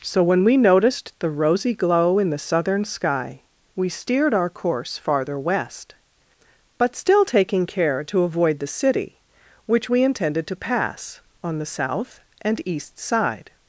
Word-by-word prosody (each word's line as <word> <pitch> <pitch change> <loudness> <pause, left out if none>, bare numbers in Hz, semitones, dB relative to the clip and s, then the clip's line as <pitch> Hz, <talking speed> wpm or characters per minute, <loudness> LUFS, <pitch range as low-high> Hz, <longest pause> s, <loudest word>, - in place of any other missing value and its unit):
So 185 -3 +2
when 180 +1 +4
we 235 +6 +6
noticed 220 +1 +4
the 165 - -1
rosy 165 +10 +1
glow 175 0 +3
in 195 -5 +1
the 145 - -4
southern 190 +7 0
sky 210 - -4 0.3
we 185 -1 -1
steered 255 - 0
our 180 -4 +1
course 175 0 -4
farther 140 -1 -2
west, 180 +7 -4 0.8
but 245 0 +1
still 400 +2 +5
taking 200 - +2
care 165 -7 -1
to 180 +4 0
avoid 170 -3 +1
the 140 - -5
city, 265 - -1 0.4
which 235 +2 0
we 245 +1 +3
intended 165 - -1
to 190 - -5
pass 245 +7 -4 0.2
on 160 -2 -4
the 155 - -5
south 150 - -5 0.2
and 215 +1 -1
east 155 -5 -7
side. 230 -2 -2
185 Hz, 160 wpm, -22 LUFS, 165-225 Hz, 0.8 s, we